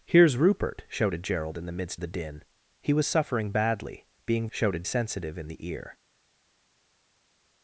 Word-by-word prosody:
"Here's 170 -7 +8
Rupert!" 180 +9 +3
shouted 90 -6 -1
Gerald 80 -3 -3
in 85 - -9
the - - -5
midst 90 -1 -6
the 85 - -5
din. 80 -4 -7 0.4
He 145 - +2
was 150 0 +3
suffering 120 -10 +1
badly, 110 0 -1 0.2
being 115 -1 0
shouted 95 -7 -1
sensitive 100 -7 -2
in 80 -2 -8
the 80 +1 -10
ear. - - -8
100 Hz, 150 wpm, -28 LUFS, 85-120 Hz, 0.4 s, Here's